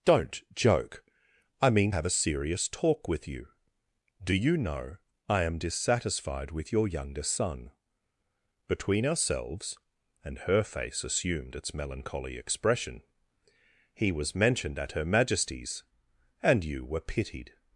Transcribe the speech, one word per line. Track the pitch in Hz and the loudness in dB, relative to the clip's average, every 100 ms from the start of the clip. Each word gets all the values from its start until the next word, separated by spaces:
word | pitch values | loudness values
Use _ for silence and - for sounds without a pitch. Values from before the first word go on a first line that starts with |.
"Don't | - 147 67 - _ | 8 6 4 -8 _
joke; | - 117 80 - - _ _ _ _ _ _ | 2 6 6 2 -12 _ _ _ _ _ _
I | 135 | 4
mean | 107 101 | 6 4
have | 92 87 | 2 0
a | - | 0
serious | - 71 73 85 - | 0 0 -2 -2 -4
talk | - 165 151 - | 0 2 2 0
with | 80 - | -2 -2
you. | 65 57 _ _ _ _ _ _ _ | -10 -12 _ _ _ _ _ _ _
Do | 92 | 0
you | 95 127 170 | 2 4 2
know | 95 69 62 85 _ _ - | 0 -4 -8 -14 _ _ 0
I | 101 | 2
am | 82 82 | 2 0
dissatisfied | 85 - - 120 107 - - 67 69 | -2 -2 2 2 2 -4 -4 -6 -4
with | 78 - | -6 0
your | 110 110 | 0 2
younger | 80 69 69 | -2 -6 -6
son? | - - 101 65 62 _ _ _ _ _ _ _ _ _ - | -4 -2 -4 -4 -12 _ _ _ _ _ _ _ _ _ -4
Between | - - 101 | -4 0 2
ourselves" | 131 165 - 65 60 80 - - _ _ _ _ | 2 0 0 -2 -4 -8 -10 -14 _ _ _ _
(and | - 65 | -12 -8
her | - 101 | 2 2
face | 104 71 60 - | 2 -6 -6 -6
assumed | 62 - 90 80 64 69 | -4 -4 -2 -4 -4 -10
its | - | -8
melancholy | 76 71 65 - 71 65 62 | -6 -6 -8 -8 -8 -8 -10
expression), | - - 107 120 - 58 _ _ _ _ _ _ _ _ _ | -8 -2 2 0 -2 -12 _ _ _ _ _ _ _ _ _
"he | - 104 | 0 0
was | 78 73 92 | 2 -2 4
mentioned | 113 123 78 71 | 4 4 -2 -6
at | 69 | -6
Her | 82 | -4
Majesty's | 78 107 123 104 - 64 60 - _ _ _ _ _ _ | 2 2 2 0 -2 -6 -10 -12 _ _ _ _ _ _
and | 190 120 | 4 4
you | 80 67 | 2 -6
were | 65 80 | -4 -6
pitied..." | - - 104 - - _ _ | -2 -4 -4 -8 -14 _ _